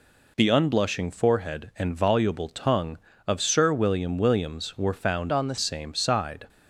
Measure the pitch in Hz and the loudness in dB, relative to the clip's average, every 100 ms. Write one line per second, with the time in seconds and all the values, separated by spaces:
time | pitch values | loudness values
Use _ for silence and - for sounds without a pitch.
0 | _ _ _ - 107 123 160 113 98 - | _ _ _ 0 4 4 4 2 0 -2
1 | 87 - 117 117 90 76 - - 92 85 | -6 2 2 2 -2 -10 -12 -4 -4 2
2 | 95 117 107 82 82 - 131 117 82 80 | 2 4 2 -2 -8 -4 0 0 -2 -10
3 | _ _ - 95 - - 160 143 104 95 | _ _ -4 -2 0 2 2 2 2 0
4 | 90 90 113 113 80 80 - - 98 92 | -2 2 2 2 0 -8 -12 -2 -2 0
5 | 98 87 87 143 135 131 - 78 76 - | -2 0 0 -2 -2 -4 -6 -6 -8 -4
6 | - 117 76 78 - _ | 0 0 -2 -12 -18 _